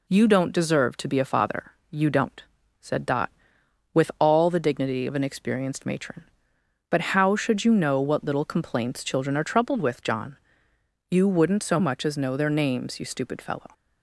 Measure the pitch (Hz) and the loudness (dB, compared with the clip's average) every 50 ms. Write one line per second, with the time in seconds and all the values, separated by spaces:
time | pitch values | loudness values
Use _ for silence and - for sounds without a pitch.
0 | _ _ 185 202 226 220 208 190 175 165 - 180 165 156 165 147 127 117 - - | _ _ 4 4 6 6 6 4 4 2 0 -2 0 2 2 2 2 2 -2 -6
1 | - 143 143 131 131 - - 120 107 - - - - - _ _ _ _ - 147 | -6 -2 -2 -2 0 0 0 0 0 0 -4 -8 -10 -12 _ _ _ _ -4 -2
2 | 151 151 135 139 - - _ - - _ _ _ _ _ _ _ _ - 135 139 | 0 2 2 0 0 -2 _ -20 -20 _ _ _ _ _ _ _ _ -6 -6 -4
3 | 139 - 131 120 - - _ _ _ _ _ _ _ _ _ _ _ _ _ 165 | -2 -2 -2 -2 -2 -6 _ _ _ _ _ _ _ _ _ _ _ _ _ 2
4 | 160 - - _ 151 156 151 160 165 175 170 175 156 156 143 - 135 135 131 127 | 2 2 0 _ 4 4 6 4 4 2 0 0 0 0 0 0 -2 -4 -2 -4
5 | 127 131 139 143 139 139 - - - 120 120 127 135 131 135 - - 131 131 - | -4 -4 -4 -4 -4 -4 -6 -8 -6 -6 -4 -4 -6 -6 -8 -8 -6 -8 -8 -8
6 | - - - 170 - _ _ _ _ _ _ _ _ _ _ _ _ _ - 170 | -10 -14 -16 -18 -20 _ _ _ _ _ _ _ _ _ _ _ _ _ -2 0
7 | 170 - - 196 190 190 208 208 - - 226 202 - 233 226 202 165 143 139 135 | 0 2 2 4 4 4 2 0 0 -2 -2 2 2 2 4 4 4 2 2 2
8 | 139 143 151 - - 147 139 139 151 - - 180 156 - - 127 113 123 - - | 2 0 0 0 0 -2 -2 -2 -2 -2 -4 -4 -4 -2 -4 -4 -4 -4 -6 -8
9 | - - - 131 131 139 139 147 156 - - 233 240 - 285 233 156 123 120 - | -8 -4 -4 -2 -2 -2 -2 -2 -4 0 0 0 2 2 -2 -2 -2 -2 -4 -2
10 | _ - 117 110 107 - 139 _ _ _ _ _ _ _ _ _ _ _ _ _ | _ -4 -4 -4 -6 -12 -16 _ _ _ _ _ _ _ _ _ _ _ _ _
11 | _ _ 175 180 190 202 190 170 160 151 196 208 - - 175 165 190 143 127 - | _ _ 0 2 2 2 2 2 2 2 2 -4 0 0 0 0 2 0 -2 -2
12 | - 156 143 147 135 131 131 135 151 151 151 151 151 135 127 123 127 117 - - | -4 -4 -4 -2 -4 -4 -2 -2 -2 0 0 0 0 0 -2 -4 -6 -8 -10 -10
13 | 135 - - - 127 - - - - - - - - - _ _ _ _ _ _ | -12 -10 -8 -8 -8 -8 -8 -12 -8 -10 -10 -10 -10 -20 _ _ _ _ _ _